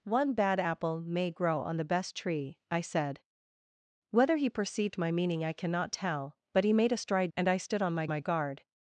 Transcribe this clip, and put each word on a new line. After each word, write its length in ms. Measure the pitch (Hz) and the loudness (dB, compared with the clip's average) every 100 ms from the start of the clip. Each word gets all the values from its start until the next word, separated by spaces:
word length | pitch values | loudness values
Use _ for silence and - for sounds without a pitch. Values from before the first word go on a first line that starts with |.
"One 300 | - 233 285 | 0 0 2
bad 260 | 226 196 190 | 2 2 2
apple 420 | 175 160 165 160 | 0 0 -2 -2
may 280 | 165 175 180 | -2 -2 -2
grow 300 | 165 170 156 | 0 0 2
on 180 | 170 165 | 0 -2
the 80 | |
best 300 | 156 180 185 | 0 -2 -2
tree," 420 | - 185 156 135 - _ | -8 -4 -4 -4 -12 _
I 100 | 170 | -4
said. 380 | - 165 147 139 _ _ _ _ _ _ _ _ _ | -2 -2 -2 -6 _ _ _ _ _ _ _ _ _
Whether 280 | 214 269 320 | 2 4 2
he 120 | 269 | 0
perceived 480 | - 202 - 208 - | -2 -4 -2 -2 0
my 140 | 165 | -2
meaning 320 | 170 180 165 | 0 0 -2
I 100 | 160 | -4
cannot 380 | 160 180 175 175 | -4 -4 -2 -4
tell, 460 | - 190 147 139 _ _ | -4 -4 -4 -6 _ _
but 100 | 190 | 2
he 100 | 208 | 4
made 180 | 214 233 | 4 4
a 60 | 233 | 0
stride 340 | - 190 185 - | 0 0 0 0
and 120 | 180 | 0
I 100 | 185 | 0
stood 240 | - 208 | 0 -2
on 120 | 185 | 0
my 120 | 165 156 | 0 -2
my 120 | 151 | -2
guard. 440 | 151 165 143 139 _ _ | -2 0 -2 -6 _ _